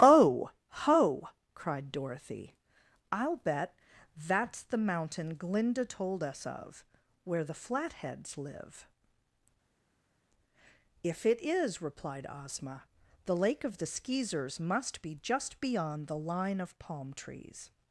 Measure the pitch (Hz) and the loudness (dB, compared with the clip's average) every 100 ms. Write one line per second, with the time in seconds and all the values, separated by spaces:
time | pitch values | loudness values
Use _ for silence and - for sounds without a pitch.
0 | 262 311 170 123 120 _ _ - - 320 | 12 12 10 6 -4 _ _ -2 6 6
1 | 196 135 160 _ _ - - 139 139 143 | 6 2 -8 _ _ -8 -4 -4 -4 -6
2 | 135 127 - 104 - _ _ _ _ _ | -6 -8 -8 -10 -10 _ _ _ _ _
3 | _ 202 277 330 175 147 170 _ _ - | _ -2 -2 0 0 0 -2 _ _ -20
4 | - - 156 190 233 - - 226 214 170 | -20 -16 0 2 2 -8 -4 0 2 0
5 | 160 - 160 156 175 208 233 247 247 - | -2 -6 -6 -6 -2 0 2 0 -4 -4
6 | 185 190 147 - 127 127 - - - _ | -4 -2 -4 -6 -10 -10 -14 -18 -20 _
7 | _ _ - 170 151 151 - 254 330 - | _ _ -4 -2 -2 -8 -4 -4 -4 -6
8 | 139 131 151 - 143 - - - - _ | -10 -10 -12 -10 -10 -12 -16 -18 -20 _
9 | _ _ _ _ _ _ _ _ _ _ | _ _ _ _ _ _ _ _ _ _
10 | _ _ _ _ _ _ - _ _ _ | _ _ _ _ _ _ -20 _ _ _
11 | 170 160 226 233 302 370 277 160 156 - | -4 2 2 2 2 0 0 -2 -8 -6
12 | 151 139 131 143 139 - 135 135 - _ | -8 -8 -10 -12 -10 -10 -10 -12 -16 _
13 | - - - 175 196 294 262 - 160 - | -20 -12 -2 2 2 2 -6 -4 -6 -6
14 | - 262 226 160 135 - 165 214 262 - | -4 -2 -2 -4 -4 -4 -2 -2 -4 -10
15 | 156 151 - 269 - - 269 226 160 151 | -12 -10 -2 -2 -2 -6 -2 0 -2 -4
16 | 147 151 156 175 190 196 180 - - 151 | -6 -6 -2 -2 -2 -2 -6 -10 -12 -10
17 | 135 139 - 135 - - - _ _ | -10 -12 -14 -14 -16 -18 -20 _ _